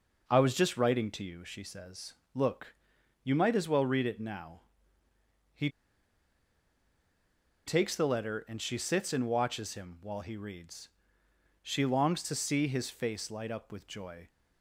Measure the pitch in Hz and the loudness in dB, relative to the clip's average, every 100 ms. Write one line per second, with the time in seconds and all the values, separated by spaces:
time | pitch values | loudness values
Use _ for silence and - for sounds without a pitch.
0 | _ _ _ 123 135 127 180 - 120 123 | _ _ _ 6 6 4 2 4 4 4
1 | 107 - 95 85 87 - 98 98 90 92 | 0 -4 -8 -10 -12 -12 -12 -14 -14 -14
2 | - - _ 127 131 - - _ _ _ | -16 -18 _ 0 0 0 -16 _ _ _
3 | _ _ 131 143 202 226 160 143 135 131 | _ _ 0 4 4 4 2 2 4 2
4 | 120 101 110 98 82 85 _ _ _ _ | 2 -2 -6 -6 -10 -16 _ _ _ _
5 | _ _ _ _ _ _ 147 _ _ _ | _ _ _ _ _ _ -4 _ _ _
6 | _ _ _ _ _ _ _ _ _ _ | _ _ _ _ _ _ _ _ _ _
7 | _ _ _ _ _ _ - 160 - - | _ _ _ _ _ _ 0 2 2 0
8 | 151 117 107 110 - 113 - 120 - 180 | 2 2 0 -6 -6 -8 -4 -4 0 -2
9 | 190 143 120 117 120 - 104 - 90 85 | 0 -2 2 2 2 -2 -8 -10 -12 -14
10 | 104 104 101 107 104 90 87 - - _ | -10 -8 -8 -8 -10 -12 -14 -18 -18 _
11 | _ _ _ _ _ _ - - 139 131 | _ _ _ _ _ _ -4 0 4 4
12 | 147 175 - - - 143 147 131 120 - | 4 2 -2 -4 0 2 2 0 -4 -4
13 | 120 107 - 110 113 110 - 101 - 107 | -4 -4 -8 -6 -4 -6 -8 -14 -12 -12
14 | 90 85 85 _ _ _ | -12 -14 -18 _ _ _